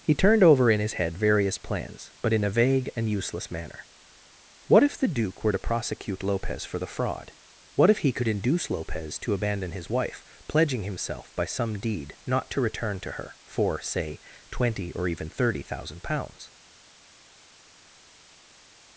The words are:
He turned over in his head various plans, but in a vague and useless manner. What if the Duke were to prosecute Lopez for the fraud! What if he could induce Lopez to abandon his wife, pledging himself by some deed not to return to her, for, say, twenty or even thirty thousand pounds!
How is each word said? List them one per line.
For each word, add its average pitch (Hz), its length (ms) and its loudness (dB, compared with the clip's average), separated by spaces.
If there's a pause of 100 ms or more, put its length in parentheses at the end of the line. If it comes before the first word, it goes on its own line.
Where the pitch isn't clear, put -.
He 147 140 2
turned 214 280 6
over 135 280 8
in 107 80 4
his 104 140 -2
head 85 240 -2
various 104 400 4
plans, - 540 -6 (100)
but 113 120 2
in 107 100 2
a 104 60 0
vague 127 460 2
and 113 120 -2
useless 98 440 -4
manner. 82 360 -10 (800)
What 202 180 8
if 285 140 0
the 262 100 0
Duke 117 360 -2
were 107 80 4
to 90 80 -2
prosecute - 640 -4
Lopez 95 420 0
for - 140 -6
the 92 80 -4
fraud! - 460 -4 (420)
What 160 140 8
if 214 100 4
he 139 120 2
could 117 160 -2
induce 113 420 0
Lopez 80 500 -4
to - 140 -2
abandon 98 380 -2
his 87 180 -10
wife, 120 360 -4 (220)
pledging 143 360 0
himself 90 520 -8
by 87 100 0
some 110 340 -4
deed 98 460 -4
not 127 260 -2
to 143 100 -2
return 107 400 -2
to 71 100 -8
her, - 320 -10
for, 92 360 0
say, 80 400 -4 (300)
twenty 107 440 -2
or 90 140 -2
even 80 220 -4
thirty 113 320 -2
thousand - 420 -10
pounds! - 480 -8 (2500)